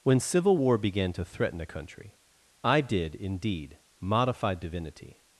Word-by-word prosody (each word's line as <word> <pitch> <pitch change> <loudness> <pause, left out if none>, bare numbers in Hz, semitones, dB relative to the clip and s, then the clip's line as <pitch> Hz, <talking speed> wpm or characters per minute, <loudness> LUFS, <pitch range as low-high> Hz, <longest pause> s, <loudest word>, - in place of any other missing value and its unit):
When 130 -1 +6
civil 180 +8 +4
war 130 -8 +4
began 100 -3 -1
to 90 - -5
threaten - - -4
a - - -8
country, - - -14 0.4
I 150 +6 +5
did, 95 - -3
indeed, 95 - -6 0.2
modify 115 +1 +1
divinity. 85 -3 -11
105 Hz, 145 wpm, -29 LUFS, 90-125 Hz, 0.4 s, When